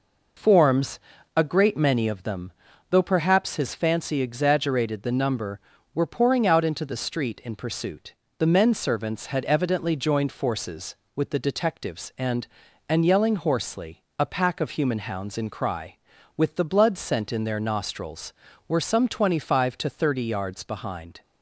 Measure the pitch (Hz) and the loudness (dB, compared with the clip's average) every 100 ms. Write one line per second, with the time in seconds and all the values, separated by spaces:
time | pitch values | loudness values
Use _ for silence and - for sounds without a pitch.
0 | _ _ _ _ - 190 143 131 139 - | _ _ _ _ 6 8 8 4 0 -8
1 | - - _ - 156 180 208 202 147 123 | -20 -20 _ 0 2 4 2 4 2 2
2 | 110 101 110 95 90 _ _ _ _ 185 | 0 -2 -6 -6 -8 _ _ _ _ 2
3 | 180 180 160 190 - - 127 - 165 165 | 4 0 4 2 2 -4 -6 -2 0 0
4 | - 147 127 117 143 147 147 127 113 107 | -2 -2 -4 0 2 2 2 0 -2 -2
5 | 120 127 139 127 104 101 _ _ _ 160 | -2 0 0 -2 -4 -8 _ _ _ -4
6 | 170 - 240 262 214 165 160 151 139 120 | -4 2 2 4 4 4 2 -4 -6 -6
7 | - 165 131 104 120 107 120 - 104 76 | -6 -4 -4 -4 -10 -8 -8 -6 -8 -8
8 | - _ _ _ 160 175 226 226 - 110 | -16 _ _ _ 2 4 4 2 -2 -2
9 | 107 110 - 135 131 151 170 180 165 151 | -2 -6 -4 -4 0 0 0 -2 -2 -2
10 | 156 143 143 - 131 107 - 82 - - | 0 0 0 -2 -4 -2 -6 -10 -12 -18
11 | _ - 143 135 139 - 165 - 98 82 | _ -6 -4 -2 -2 -2 -4 -4 -10 -10
12 | - - 131 120 - - - _ - 165 | -16 -6 -2 -2 -6 -20 -20 _ -2 2
13 | 165 190 220 208 165 123 - - 82 82 | 4 4 2 0 0 0 -2 -10 -12 -14
14 | _ - 143 - 180 - 143 - 135 110 | _ -4 -4 0 -2 0 -4 0 0 0
15 | 107 92 101 113 110 - 120 85 80 _ | -4 -8 -6 -6 -6 -4 -4 -4 -10 _
16 | _ _ _ - 156 - 160 196 226 190 | _ _ _ -2 -2 0 0 4 2 2
17 | - 127 104 113 110 107 110 107 - - | -4 -2 -2 -4 -2 -2 -2 -2 -4 -8
18 | 85 78 - _ - - _ 165 - 226 | -10 -10 -16 _ -20 -20 _ -2 2 2
19 | 247 - 202 165 - 135 127 - 143 _ | 2 2 0 0 2 2 2 -2 -8 _
20 | 156 131 117 104 98 92 - 104 101 90 | 0 0 -2 -2 -4 -8 -10 -8 -8 -8
21 | 85 - _ _ | -12 -18 _ _